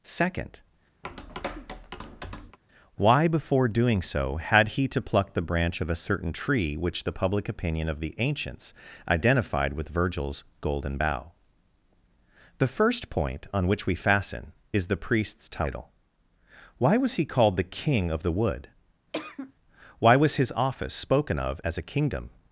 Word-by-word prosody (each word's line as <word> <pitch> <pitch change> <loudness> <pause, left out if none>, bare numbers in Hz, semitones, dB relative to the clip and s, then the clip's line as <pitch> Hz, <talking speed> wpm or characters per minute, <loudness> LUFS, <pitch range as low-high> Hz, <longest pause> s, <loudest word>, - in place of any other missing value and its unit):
second, 175 +2 -1 2.4
why 160 +4 +6
before 140 -6 +2
doing 115 -2 +2
so 70 -3 -1
had 105 +6 +5
he 135 +5 0
to - - 0
pluck 100 -2 0
the - - -1
branch 85 +1 -1
of - - -3
a 85 - 0
certain 85 - -1
tree 75 -1 -1
which 85 +1 -2
the - - -4
public 100 +3 -2
opinion 80 -7 -4
of 75 -2 -5
the 80 -1 -7
ancients 140 +5 -3 0.4
identified 70 0 +2
with 75 0 -7
Virgil's 85 -5 -3 0.2
Golden 70 -1 -4
Bough? 75 +3 -2 1.3
The 135 - +3
first 220 - +1
point 75 +5 -4
on 95 -2 0
which 105 0 0
we 95 - +1
fasten 100 +3 +1 0.2
is 100 -5 +1
the - - 0
priest's 110 -2 -2
title. - - -6 0.9
Why 210 - +5
was 260 -1 +3
he 165 - +1
called 110 -7 +3
the 95 - +2
King 95 - -1
of 80 0 -4
the 85 - 0
Wood? 110 +6 -2 1.3
Why 115 +1 +9
was 150 +2 +5
his 135 -5 +3
office 130 +2 -2
spoken 135 - +2
of 65 0 -4
as - - -1
a - - -5
kingdom? 140 - -3
100 Hz, 150 wpm, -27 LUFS, 80-125 Hz, 2.4 s, Why